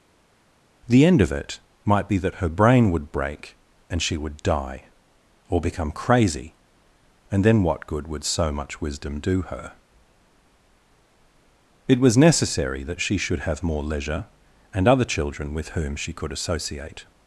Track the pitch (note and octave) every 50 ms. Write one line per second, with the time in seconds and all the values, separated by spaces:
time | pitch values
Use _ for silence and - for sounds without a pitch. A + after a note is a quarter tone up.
0 | _ _ _ _ _ _ _ _ _ _ _ _ _ _ _ _ _ A#2 A#2 B2+
1 | C#3+ F3 F#3 C3+ F2+ C#2+ C#2+ C#2+ - - - - _ _ _ _ _ G#2 G#2 G2+
2 | F#2+ - G#2 F#2 F#2 F2+ - - F#2+ E2 D#2+ F2 G#2 A#2 B2+ B2 A#2 G2+ E2+ D#2+
3 | C#2+ D2 - D2 C#2 C#2+ D2+ - - - _ _ _ _ _ _ _ _ F#2 E2+
4 | - - F#2 D2+ D2+ D2+ D2 - - F#2+ E2 D2 C2+ C2 C2+ C2 - _ _ _
5 | _ _ _ _ _ _ _ _ _ _ F#2 F2 D#2+ F2 - - E2 D2+ - -
6 | - - A#2+ B2 A2+ F#2 D2+ C2 B1+ - _ _ _ _ _ _ _ _ _ _
7 | _ _ _ _ _ _ G#2 G2 F#2 A2 A2+ A2 F#2 E2 D2 - - - E2 D2+
8 | D2 D#2+ D#2 D2 - - - - E2+ D#2 D2 C#2+ C#2+ - - - E2+ D2+ C#2 C#2+
9 | - C#2+ D2 D2 D2+ F#2+ F#2 F#2 F2 - - A#1+ - - - _ _ _ _ _
10 | _ _ _ _ _ _ _ _ _ _ _ _ _ _ _ _ _ _ _ _
11 | _ _ _ _ _ _ _ _ _ _ _ _ _ _ _ _ _ - C3 B2
12 | C3 C3 G#2 B2 D3+ E3+ D3+ - - - - F2+ D2 C2 C2+ C2+ C#2 D2 F2 -
13 | - - G#2+ F2+ - - F#2 D#2 - E2 D#2 - F2 E2 D#2 D2+ C#2+ D2+ D#2 D2
14 | C#2 D2+ D2+ F2+ G#2+ _ _ _ _ _ _ _ _ _ - F#2+ F#2 A2+ C3+ C3
15 | A#2 - - - D2 D2 C#2+ - D2+ D2 D2 D#2+ D2+ - - F2+ D#2 C#2+ D2 D2
16 | - - D#2+ - D#2+ D2+ C#2 - - - F2 D2+ - - D#2 C#2 C#2+ C#2+ - -
17 | - _ _ _ _